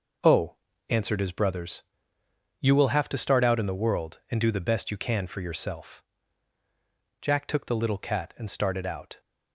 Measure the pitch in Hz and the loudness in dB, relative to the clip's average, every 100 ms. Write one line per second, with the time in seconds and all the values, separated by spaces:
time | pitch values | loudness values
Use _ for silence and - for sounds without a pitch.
0 | _ _ 165 123 82 _ _ _ _ 117 | _ _ 6 6 2 _ _ _ _ -2
1 | 104 101 95 - 101 90 87 - _ _ | 0 0 -2 0 0 0 -8 -12 _ _
2 | _ _ _ _ _ _ 135 139 131 143 | _ _ _ _ _ _ 4 6 4 2
3 | - 131 - 131 123 117 101 95 113 95 | -2 -4 2 2 4 2 0 0 0 0
4 | 80 - _ 117 113 101 87 113 - 101 | -4 -12 _ 0 0 0 0 -2 -2 -6
5 | - 110 95 - 87 82 101 82 - - | -2 -2 -4 -6 -6 -4 -6 -6 -14 -20
6 | _ _ _ _ _ _ _ _ _ _ | _ _ _ _ _ _ _ _ _ _
7 | _ _ - 143 - 147 - 117 113 101 | _ _ -2 -2 -2 -6 -2 -2 0 -4
8 | - 101 82 - 110 - 98 95 90 78 | -4 -6 -6 -10 -8 -2 -2 -2 -4 -8
9 | - - _ _ _ | -12 -20 _ _ _